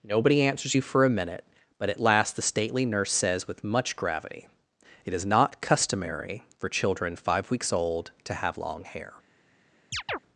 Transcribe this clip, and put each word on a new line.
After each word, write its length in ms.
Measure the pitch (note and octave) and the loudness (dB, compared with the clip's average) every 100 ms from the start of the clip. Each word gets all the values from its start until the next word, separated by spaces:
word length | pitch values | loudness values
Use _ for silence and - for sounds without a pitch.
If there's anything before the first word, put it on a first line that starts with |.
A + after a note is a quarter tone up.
Nobody 380 | G#2 G#2+ C3+ C#3+ | 2 4 6 6
answers 340 | C#3 B2+ C3 | 4 0 0
you 80 | C3+ | 0
for 220 | - C3+ | 2 4
a 60 | C3+ | 4
minute, 360 | G#2+ F2 - _ _ _ _ | 2 -2 -8 _ _ _ _
but 120 | G2+ | -4
at 100 | G2+ | 2
last 360 | A2+ G#2+ G#2+ | 6 6 4
the 60 | - | -2
stately 440 | - - A2+ B2+ | -2 -2 -2 0
nurse 260 | B2+ G#2 G2 | 0 0 0
says 360 | - G2 F#2 - | 0 0 0 -4
with 160 | F#2 | -8
much 340 | G#2 A#2 - - | -2 0 -2 -4
gravity: 500 | F2+ D#2 - - - _ _ _ - - | -4 -4 -8 -16 -18 _ _ _ -20 -14
"It 80 | - | -6
is 120 | F2+ | -4
not 340 | G2 A2 C#3 - | 2 4 4 0
customary 880 | - D3+ - G2 F2 D#2 F#2 G2 _ _ | 2 2 2 -2 -4 -8 -8 -12 _ _
for 120 | F#2+ | -6
children 480 | - G#2 F#2 F2+ E2+ | 0 0 0 -4 -4
five 340 | - F2 G2 | 0 0 0
weeks 240 | B2 - | -4 0
old 380 | F#2+ E2+ E2 E2 _ - | 0 0 -2 -6 _ -10
to 100 | - | -4
have 240 | F2+ D#2+ | -4 -4
long 260 | D#2+ D#2+ | -8 -8
hair." 300 | - D#2+ - - _ _ _ _ _ _ _ - - G#4+ _ | -12 -14 -14 -18 _ _ _ _ _ _ _ -10 -8 -10 _